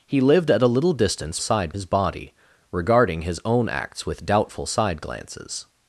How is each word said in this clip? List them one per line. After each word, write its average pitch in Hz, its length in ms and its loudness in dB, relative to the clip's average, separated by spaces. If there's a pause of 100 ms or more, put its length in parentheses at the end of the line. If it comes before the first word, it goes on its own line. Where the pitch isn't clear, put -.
He 139 160 0
lived 147 280 4
at 127 140 4
a 127 40 6
little 135 260 2
distance 92 440 -2
side 98 360 -2
his 98 140 -8
body, - 480 -2 (380)
regarding 90 520 2
his 85 200 -4
own 117 240 0
acts - 380 -8
with - 200 -8
doubtful 101 400 0
side 92 360 -2
glances. - 640 -12 (240)